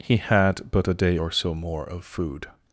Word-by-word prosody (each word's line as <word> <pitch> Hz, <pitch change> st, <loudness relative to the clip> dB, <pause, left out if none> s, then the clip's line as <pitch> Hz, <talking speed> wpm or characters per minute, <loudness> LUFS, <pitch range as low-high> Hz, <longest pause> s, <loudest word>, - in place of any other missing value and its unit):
He 120 Hz, -, +4 dB
had 95 Hz, -3 st, +2 dB
but 95 Hz, -3 st, +2 dB
a 95 Hz, -, +3 dB
day 90 Hz, -1 st, +2 dB
or 80 Hz, 0 st, -2 dB
so 85 Hz, -1 st, 0 dB
more 80 Hz, -1 st, -6 dB
of 90 Hz, 0 st, -11 dB
food. 80 Hz, -7 st, -7 dB
90 Hz, 220 wpm, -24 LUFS, 80-95 Hz, -, He